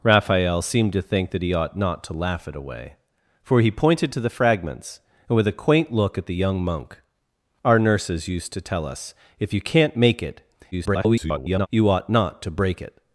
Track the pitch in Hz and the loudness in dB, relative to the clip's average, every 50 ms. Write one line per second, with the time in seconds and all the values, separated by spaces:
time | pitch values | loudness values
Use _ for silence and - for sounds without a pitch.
0 | - 117 107 104 - - 98 92 90 87 85 87 87 - - 120 110 104 92 98 | 4 6 4 4 4 2 0 2 2 2 0 -2 -2 0 0 0 0 2 0 -2
1 | 90 _ 107 95 92 87 - 90 90 87 87 82 82 76 - 98 101 90 82 - | -2 _ -2 -2 -2 -2 -4 -4 -2 -2 -2 -2 -2 -4 -2 -2 -2 -2 -2 -6
2 | - - 82 80 87 90 90 80 - 78 73 73 67 67 62 58 60 - - _ | -8 -10 -8 -6 -4 -4 -4 -6 -8 -12 -12 -12 -12 -12 -12 -12 -14 -16 -18 _
3 | _ _ _ _ _ _ _ _ _ - 131 120 113 113 104 - 151 156 170 160 | _ _ _ _ _ _ _ _ _ 2 2 4 4 2 2 2 2 2 2 2
4 | 180 143 - 135 113 117 - - 127 117 113 95 85 76 64 60 - - - - | 0 -4 -4 -4 -4 -4 -2 2 2 2 2 2 -2 -8 -10 -10 -14 -18 -20 -20
5 | _ _ _ _ _ - 120 113 104 104 98 - - - 151 160 160 - 120 110 | _ _ _ _ _ 2 2 4 4 2 -2 0 2 2 4 4 2 0 0 0
6 | 104 95 - 95 87 - 87 87 95 95 95 92 90 87 85 76 60 - - _ | 0 0 -2 -6 -6 -6 -4 -2 0 0 0 0 -2 -2 -2 -4 -8 -12 -20 _
7 | _ _ _ _ _ _ _ _ _ _ _ _ - 127 117 113 110 110 107 95 | _ _ _ _ _ _ _ _ _ _ _ _ 2 2 4 4 4 4 2 2
8 | - - 87 82 80 - 90 87 - - - 95 - - 98 87 78 71 67 - | 0 -4 -6 -6 -4 -6 -6 -6 -6 -8 -12 -12 -8 -6 -4 -4 -4 -6 -10 -12
9 | - - - _ _ _ _ _ 107 98 104 98 - - - 160 156 147 - 113 | -14 -18 -20 _ _ _ _ _ -6 -4 -4 -4 -4 2 2 2 2 2 2 4
10 | 120 120 113 - 87 69 - - _ _ _ _ - _ 92 90 85 98 98 95 | 4 4 4 2 -6 -10 -10 -14 _ _ _ _ -16 _ -8 -6 -2 0 0 0
11 | - 110 117 110 - 80 78 71 65 85 92 95 98 - - 110 107 101 95 90 | 2 2 2 2 0 -4 -4 -4 -2 -2 -2 -2 -2 0 2 2 4 4 2 0
12 | - - 110 117 101 78 - - - 95 80 90 98 95 90 - - - _ _ | 0 0 0 0 0 0 -4 -8 -12 -8 -4 -2 -2 -2 -2 -6 -10 -18 _ _
13 | _ _ | _ _